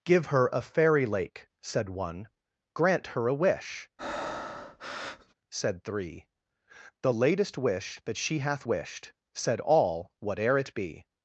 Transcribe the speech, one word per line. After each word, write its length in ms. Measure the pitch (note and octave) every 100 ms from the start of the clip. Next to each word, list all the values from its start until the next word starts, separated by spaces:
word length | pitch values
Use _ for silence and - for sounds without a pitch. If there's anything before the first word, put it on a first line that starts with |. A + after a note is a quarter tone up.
"Give 220 | - F3 C#3+
her 160 | C#3 B2
a 120 | C3
fairy 420 | - - D#3+ D3+
lake!" 420 | A#2+ G2+ F2 - - _
said 260 | - B2+ G2+
one; 400 | F#2 F2 F2 G#2+ _ _ _ _
"Grant 320 | - F3 E3+ -
her 140 | C3 A#2
a 80 |
wish!" 520 | C#3 F3+ - - - - _ - - - - - - - - - - - - _ _ _
said 340 | - A#2+ F2+
three; 440 | - G#2 F2+ E2+ _ _ _ _ _ - - _
"The 100 | C3+
latest 460 | A2+ C3 F#3+ G3+ -
wish 440 | B2+ F#2 - -
that 120 | - A2
she 220 | - D#3
hath 260 | C#3 C#3+
wished," 500 | A#2 F#2 - - - _ _
Said 260 | - - A2+
all, 520 | - D#3+ G2+ E2 - _
"whate'er 380 | G#2 G2+ A2+ C#3
it 160 | C3+
be!" 280 | - F2+ D#2 _ _